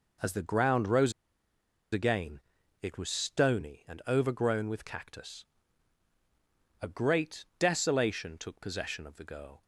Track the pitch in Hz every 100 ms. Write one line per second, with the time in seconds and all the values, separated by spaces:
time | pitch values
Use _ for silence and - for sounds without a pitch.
0 | _ _ 98 98 85 107 131 127 98 123
1 | 135 - _ _ _ _ _ _ _ 104
2 | 117 110 78 73 _ _ _ _ 95 -
3 | 87 - - - 139 113 76 71 - 82
4 | - 131 131 123 120 110 107 110 - 85
5 | - - - - - _ _ _ _ _
6 | _ _ _ _ _ _ _ _ 92 -
7 | 123 165 156 - - _ 175 170 - 139
8 | 117 - 87 82 - - 101 90 - -
9 | 76 - 78 73 71 69